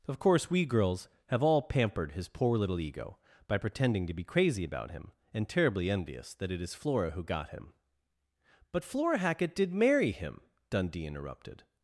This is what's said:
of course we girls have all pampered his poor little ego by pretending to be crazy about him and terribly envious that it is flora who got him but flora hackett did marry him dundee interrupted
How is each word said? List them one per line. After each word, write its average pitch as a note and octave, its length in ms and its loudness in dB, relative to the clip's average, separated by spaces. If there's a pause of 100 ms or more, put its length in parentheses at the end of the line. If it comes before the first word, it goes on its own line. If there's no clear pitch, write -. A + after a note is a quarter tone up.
of C#3 120 -6
course F3+ 320 4
we F3+ 160 2
girls G2+ 420 2 (200)
have B2+ 160 0
all D#3 180 4
pampered G2+ 500 0
his F2+ 160 -6
poor A#2+ 300 2
little F#2 220 0
ego C#2+ 380 -8 (300)
by G#2 100 2
pretending G#2 500 0
to F2 60 -6
be E2+ 100 -6
crazy D3+ 400 2
about C2+ 280 -6
him - 200 -12 (220)
and G#2+ 140 -2
terribly G2 420 2
envious D#2 460 -4
that F#2 160 -6
it F2+ 100 -4
is E2+ 120 -8
flora A2 380 -2
who E2+ 120 -8
got D#2 260 -4
him - 240 -14 (960)
but F3 120 -4
flora D4+ 340 0
hackett F3 380 0
did F#3+ 180 0
marry A3+ 380 4
him D#2 300 -8 (280)
dundee F2 360 -2
interrupted C#2+ 580 -10 (200)